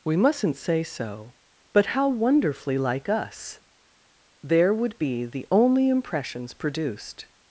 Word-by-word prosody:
'We 155 0 0
mustn't 275 - +2
say 160 +3 -1
so, 110 -5 -10 0.4
but 205 0 +5
how 275 +2 +1
wonderfully 225 - +1
like 135 0 -2
us!' 215 +2 -4 0.8
There 170 +4 +4
would 225 0 -2
be 125 -5 -3
the 130 +2 -9
only 255 +6 +5
impressions 150 - -3
produced. 145 -7 -6
160 Hz, 130 wpm, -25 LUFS, -, 0.8 s, but